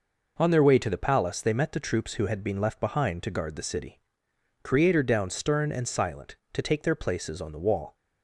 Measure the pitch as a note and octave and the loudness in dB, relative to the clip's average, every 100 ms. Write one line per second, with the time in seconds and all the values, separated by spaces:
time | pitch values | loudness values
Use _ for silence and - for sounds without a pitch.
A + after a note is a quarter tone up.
0 | _ _ _ - E3+ D#3+ C#3+ C3 A#2 F2+ | _ _ _ 0 4 6 8 6 4 -2
1 | - C3+ F2 - A2+ A2 D#3 A#2+ - A2+ | 2 2 0 -2 -2 0 -2 -4 -2 -2
2 | - - G2 G#2 G2+ G2 G#2+ - G#2+ C#3+ | -2 -4 -2 -2 -4 -2 -2 -2 -4 0
3 | B2+ E2+ G#2+ F2+ D#2+ D2+ - - - _ | -2 -2 -6 -4 -6 -8 -6 -6 -8 _
4 | _ _ _ _ _ _ - C3 F3 E3 | _ _ _ _ _ _ 0 2 4 4
5 | B2+ A2+ F#2 - - D3 D3+ - A#2+ - | 2 2 0 -4 0 0 0 -2 -4 -2
6 | F#2 C#2+ - - _ - - D3+ F3 D#3 | -2 -4 -16 -20 _ -6 -2 -2 0 -2
7 | - F2+ - D#2+ D#2 D2+ F#2+ F#2 - _ | -2 -4 -6 -8 -10 -2 0 0 -4 _
8 | _ _ | _ _